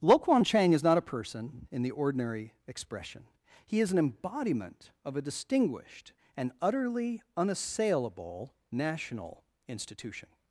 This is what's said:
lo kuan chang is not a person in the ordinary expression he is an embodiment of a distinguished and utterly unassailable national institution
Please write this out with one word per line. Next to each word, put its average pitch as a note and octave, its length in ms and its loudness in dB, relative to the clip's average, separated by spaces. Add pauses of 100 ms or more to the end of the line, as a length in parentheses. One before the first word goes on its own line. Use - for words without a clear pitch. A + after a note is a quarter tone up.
lo G3+ 140 10
kuan C4 260 6
chang F#3 300 6
is D3 80 4
not E3 160 6
a E3+ 40 2
person A#2 680 -10
in B2 140 -4
the B2+ 80 -2
ordinary A#2+ 640 -4 (120)
expression - 600 -12 (400)
he G#3+ 120 0
is G#3+ 120 2
an F#3 80 4
embodiment D3 920 -4 (140)
of C3+ 100 -10
a C#3+ 60 -4
distinguished D3 920 -2 (220)
and B2+ 240 -4
utterly A#3+ 640 -2 (160)
unassailable B2+ 1200 -2 (160)
national B2 720 -6 (240)
institution - 600 -12 (240)